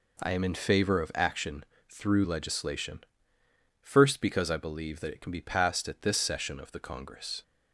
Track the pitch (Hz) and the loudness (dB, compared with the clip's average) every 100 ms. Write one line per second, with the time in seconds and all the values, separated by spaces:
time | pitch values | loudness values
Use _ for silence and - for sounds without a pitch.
0 | _ - 85 92 92 85 - 98 98 92 | _ -10 -4 -2 -2 -2 4 4 4 2
1 | 78 - 85 - - 73 - _ _ - | 0 0 0 0 -8 -8 -16 _ _ -6
2 | 104 101 92 82 - - 73 71 - 80 | 2 4 4 -2 -4 -4 -4 -6 -8 -10
3 | - _ _ _ _ _ _ _ - 139 | -18 _ _ _ _ _ _ _ 4 8
4 | 143 - 104 - 82 80 80 78 80 78 | 8 6 -2 0 0 -2 -4 -6 -8 -6
5 | 80 - - 87 - 95 90 - - - | -8 -8 -8 -8 -2 2 2 0 -6 -2
6 | 104 - - - - 69 - - - 64 | -2 0 -2 -4 -6 -8 -12 -14 -10 -12
7 | 67 - - - _ _ _ | -12 -14 -12 -12 _ _ _